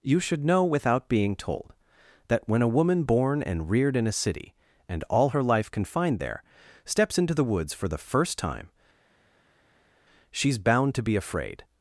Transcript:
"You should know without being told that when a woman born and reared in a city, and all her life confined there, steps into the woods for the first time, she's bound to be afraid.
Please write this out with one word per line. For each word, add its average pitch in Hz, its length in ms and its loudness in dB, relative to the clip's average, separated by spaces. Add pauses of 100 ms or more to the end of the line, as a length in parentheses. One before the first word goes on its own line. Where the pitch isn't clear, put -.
"You 147 180 2
should 156 260 -4
know 180 180 4
without 143 460 0
being 101 260 2
told - 400 -8 (520)
that 117 220 0
when 113 140 2
a 117 100 2
woman 170 300 2
born 131 420 2
and 82 260 -4
reared 131 280 2
in 113 100 2
a 110 60 -2
city, - 420 -6 (320)
and 85 220 -4
all 123 220 4
her 135 140 0
life 117 280 2
confined 139 480 -2
there, 60 240 -6 (420)
steps - 320 0
into 170 160 2
the 147 120 2
woods 90 280 -2
for - 160 -6
the 80 80 -4
first - 400 -2
time, 67 320 -8 (1600)
she's 139 280 -2
bound 123 360 2
to 123 80 -2
be 107 140 0
afraid. 67 480 -6 (160)